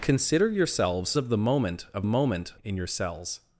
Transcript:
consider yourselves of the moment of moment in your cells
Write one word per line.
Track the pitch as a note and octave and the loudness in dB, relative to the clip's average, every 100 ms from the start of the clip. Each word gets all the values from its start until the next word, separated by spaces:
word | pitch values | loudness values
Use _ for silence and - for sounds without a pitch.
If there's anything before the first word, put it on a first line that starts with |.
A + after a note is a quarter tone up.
consider | - C3+ - D#3 A3 | 2 2 2 2 2
yourselves | G#3 E3 - F2+ F2+ F2 D3 | 2 0 2 0 0 0 -2
of | A#2+ | 0
the | A2 | 2
moment | A2 C#3+ G#2 E2+ - | 4 2 0 -4 -8
of | G2+ | -4
moment | G2+ A#2+ C#3 F2+ E2+ - | 0 2 2 0 -6 -12
in | A2 F#2+ | -6 -4
your | F2+ | -4
cells | - F#2 D#2+ F2 - _ | -4 -4 -6 -10 -12 _